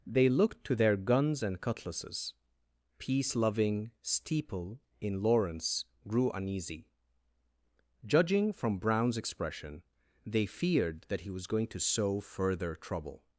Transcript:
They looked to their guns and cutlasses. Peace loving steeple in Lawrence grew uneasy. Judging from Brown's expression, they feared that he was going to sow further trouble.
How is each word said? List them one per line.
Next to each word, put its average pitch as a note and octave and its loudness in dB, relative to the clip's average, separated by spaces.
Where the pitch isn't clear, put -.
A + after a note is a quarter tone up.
They C3 6
looked E3 2
to B2+ 2
their A2 6
guns C3 2
and F#2+ -4
cutlasses. - -6
Peace C3+ -2
loving G#2+ 2
steeple G#2+ -4
in G2 -2
Lawrence G2+ 0
grew A#2+ 2
uneasy. F#2+ -6
Judging F3+ 2
from A2+ -2
Brown's A2+ 2
expression, D#2+ -8
they G#2+ 0
feared G2 0
that F#2 -4
he F#2 -8
was F#2 -6
going A2 0
to F#2 -10
sow G2+ 0
further F2+ -2
trouble. D2 -8